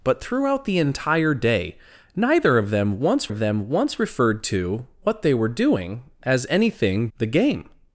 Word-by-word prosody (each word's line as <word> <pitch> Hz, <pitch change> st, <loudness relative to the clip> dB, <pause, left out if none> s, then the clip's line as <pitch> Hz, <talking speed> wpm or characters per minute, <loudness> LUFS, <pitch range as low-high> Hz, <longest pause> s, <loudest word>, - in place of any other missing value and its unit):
But -, -, 0 dB
throughout 275 Hz, +2 st, -1 dB
the 200 Hz, -4 st, 0 dB
entire 155 Hz, +1 st, +1 dB
day 115 Hz, -9 st, -1 dB, 0.4 s
neither 240 Hz, -, +4 dB
of 105 Hz, -3 st, 0 dB
them 100 Hz, -2 st, -1 dB
once 270 Hz, +3 st, +1 dB
of 105 Hz, -, -8 dB
them 105 Hz, -1 st, -2 dB
once 285 Hz, -1 st, -1 dB
referred 120 Hz, -, 0 dB
to 100 Hz, +3 st, -2 dB, 0.2 s
what 215 Hz, +1 st, -1 dB
they 155 Hz, -7 st, +3 dB
were 110 Hz, -3 st, +1 dB
doing 105 Hz, -1 st, -1 dB, 0.2 s
as 130 Hz, 0 st, +1 dB
anything 120 Hz, -, +1 dB
"the 115 Hz, -, -1 dB
game." 260 Hz, -, 0 dB
125 Hz, 165 wpm, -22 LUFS, -, 0.4 s, neither